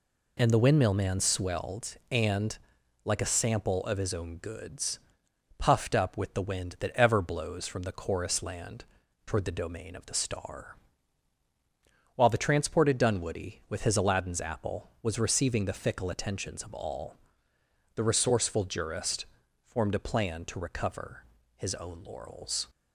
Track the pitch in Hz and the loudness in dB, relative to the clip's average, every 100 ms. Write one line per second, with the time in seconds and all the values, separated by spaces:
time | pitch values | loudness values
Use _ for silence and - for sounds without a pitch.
0 | _ _ _ - 117 113 127 156 113 98 | _ _ _ 2 6 8 8 8 6 4
1 | 95 92 - - 95 87 65 101 - - | 2 2 0 0 0 -2 -4 -8 -10 -14
2 | _ 123 107 101 107 - - _ _ _ | _ 2 4 2 0 -4 -16 _ _ _
3 | - 104 117 - 117 110 107 92 - 101 | -2 0 2 2 2 0 2 0 0 -2
4 | 95 90 85 82 104 110 98 139 - - | -2 -4 -8 -10 -12 -12 -12 -6 -6 -6
5 | _ _ _ _ _ - - 131 - 113 | _ _ _ _ _ 0 4 4 4 0
6 | 92 - 101 - 98 92 90 - 98 - | 0 -2 -4 -2 -2 -4 -6 -6 -6 4
7 | 120 110 87 85 80 90 - 98 92 - | 6 6 2 -6 -6 -8 -8 -6 -8 -6
8 | - 92 87 - 90 87 98 113 - _ | -2 -2 0 -2 -4 -8 -12 -14 -18 _
9 | _ _ - 107 92 87 85 85 85 87 | _ _ -2 -2 -2 -4 -6 -8 -12 -16
10 | - - - - - - - - _ _ | -8 -6 -4 -8 -10 -14 -16 -20 _ _
11 | _ _ _ _ _ _ _ _ _ _ | _ _ _ _ _ _ _ _ _ _
12 | _ - 120 107 - 147 - 170 147 127 | _ 4 4 4 2 2 4 4 4 4
13 | 117 101 82 - 98 - _ 101 - 104 | 2 2 -4 -8 -10 -14 _ -2 2 2
14 | 95 95 92 85 80 80 - 92 - _ | 4 2 0 -6 -6 -6 -8 -8 -12 _
15 | 117 104 110 - 135 117 95 - 120 - | -4 0 0 2 2 2 -2 -2 -4 -2
16 | 92 85 - 98 - 90 107 - 78 69 | -6 -4 -6 -6 -8 -10 -12 -8 -6 -6
17 | 78 - _ _ _ _ _ _ _ - | -8 -14 _ _ _ _ _ _ _ 0
18 | 110 - - 120 - 110 92 - 80 85 | 2 4 4 4 2 0 0 -4 -4 -4
19 | - - - _ _ _ _ 120 104 95 | -4 -6 -10 _ _ _ _ 0 2 0
20 | - 120 98 82 - 98 85 - 92 - | 0 0 0 -4 -8 -8 -6 -2 -4 -4
21 | - - - _ _ _ 98 - 87 85 | -12 -14 -20 _ _ _ -6 -6 -8 -12
22 | - - - - - - - _ _ | -12 -12 -12 -14 -6 -6 -6 _ _